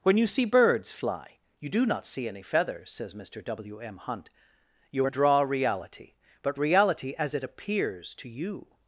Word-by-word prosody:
"When 190 +2 +5
you 230 - +5
see 245 +4 +6
birds 245 +2 +5
fly, - - -6 0.2
you 145 - -9
do 230 - +2
not 225 - -2
see 130 -3 0
any 100 -3 -10
feathers," 95 - -2
says - - -5
Mister - - -10
W 105 -1 -9
M 110 -4 -12
Hunt. - - -9 0.6
"You 135 -1 0
are 135 - +1
draw 140 +1 +4
reality, 135 -1 -3 0.3
but 140 0 -3
reality 155 -3 +3
as 150 -1 +6
it 135 - -4
appears 165 - -4
to - - -10
you." 160 - -8
140 Hz, 185 wpm, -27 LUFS, 130-195 Hz, 0.6 s, see